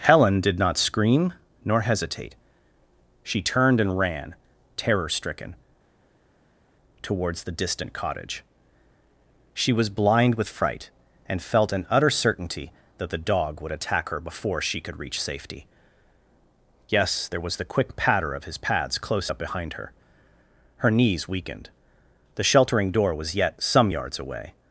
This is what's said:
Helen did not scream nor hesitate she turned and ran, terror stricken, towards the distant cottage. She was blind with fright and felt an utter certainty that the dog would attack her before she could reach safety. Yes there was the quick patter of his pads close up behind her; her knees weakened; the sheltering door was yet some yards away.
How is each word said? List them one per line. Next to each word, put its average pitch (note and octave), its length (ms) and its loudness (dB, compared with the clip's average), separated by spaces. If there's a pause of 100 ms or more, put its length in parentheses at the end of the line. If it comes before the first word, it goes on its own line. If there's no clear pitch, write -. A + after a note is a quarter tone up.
Helen A2 380 6
did F#2+ 160 2
not F2+ 220 0
scream C3 520 2 (320)
nor A2 180 2
hesitate G2+ 540 -4 (880)
she G2 200 -4
turned B2+ 360 4
and F#2+ 200 2
ran, E2 340 -2 (440)
terror G2 300 0
stricken, - 480 -6 (1500)
towards F2+ 400 -4
the F#2 80 -8
distant - 420 -6
cottage. - 480 -8 (1120)
She - 180 0
was A2 180 2
blind A2 440 4
with A2 140 -2
fright - 420 -4 (380)
and F#2 120 -2
felt G#2+ 320 2
an F#2+ 160 -2
utter C#3 220 4
certainty E2 640 -2 (260)
that F2+ 120 -6
the E2+ 80 -4
dog E2 440 -2
would D#2 80 -8
attack D#2+ 380 -4
her D#2 120 -6
before E2 400 -4
she - 200 -4
could D#2 180 -12
reach D2 240 -8
safety. C#2+ 460 -10 (1200)
Yes G2+ 400 0
there F2 140 -4
was F2 160 -6
the F#2 120 -6
quick - 260 -2
patter F#2 360 2
of C#2+ 120 -8
his D#2+ 120 -12
pads D#2 400 -2
close - 340 -4
up - 120 -6
behind E2 340 -6
her; - 180 -12 (840)
her A#2 160 2
knees A2 360 2
weakened; F2+ 420 -8 (680)
the - 80 -2
sheltering A#2 480 4
door G2 240 2
was D#2 180 -6
yet F#2+ 300 0
some A#2 260 4
yards C2+ 320 -4
away. C2 320 -10 (180)